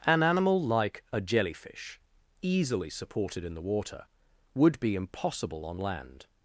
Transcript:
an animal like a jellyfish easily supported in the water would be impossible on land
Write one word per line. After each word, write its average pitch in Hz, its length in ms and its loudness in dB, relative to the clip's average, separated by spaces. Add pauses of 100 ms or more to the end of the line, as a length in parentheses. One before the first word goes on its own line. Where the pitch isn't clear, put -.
an 160 200 4
animal 185 360 4
like 113 440 2 (100)
a 110 80 0
jellyfish 95 800 -2 (400)
easily 131 480 0
supported - 560 -6
in 85 80 -6
the 80 80 -8
water 101 440 -4 (500)
would 151 240 4
be 110 160 0
impossible 90 720 -6
on 87 160 -8
land 71 480 -8 (200)